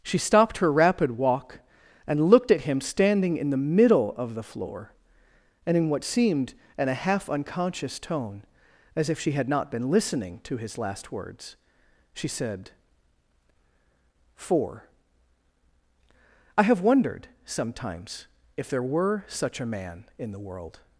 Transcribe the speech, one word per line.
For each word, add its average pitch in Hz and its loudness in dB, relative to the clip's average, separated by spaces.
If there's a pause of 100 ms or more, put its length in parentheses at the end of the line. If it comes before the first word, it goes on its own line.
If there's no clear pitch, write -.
She - -2
stopped 220 4
her 170 2
rapid 160 4
walk, 127 -2 (480)
and 151 2
looked 247 8
at 165 4
him 135 -2
standing 196 2
in 143 -2
the 139 0
middle 156 4
of 117 -6
the 110 -6
floor; 101 -10 (720)
and 170 2
in 165 2
what 147 -2
seemed 175 0 (240)
in 131 0
a 131 -2
half 190 -2
unconscious 165 -6
tone, 110 -8 (520)
as 156 -2
if 156 -2
she 160 -2
had 135 -2
not 143 -2
been 123 -4
listening 139 -2
to 135 -8
his 110 -10
last 98 -8
words, 92 -12 (580)
she - -8
said, 107 -8 (1600)
four' 131 -4 (1700)
I 208 6
have 196 4
wondered 226 2 (180)
sometimes 110 -8 (300)
if 139 -8
there 131 -2
were 185 -2
such - -6
a 127 -4
man 95 -8 (120)
in 113 -8
the 98 -12
world. 90 -12 (200)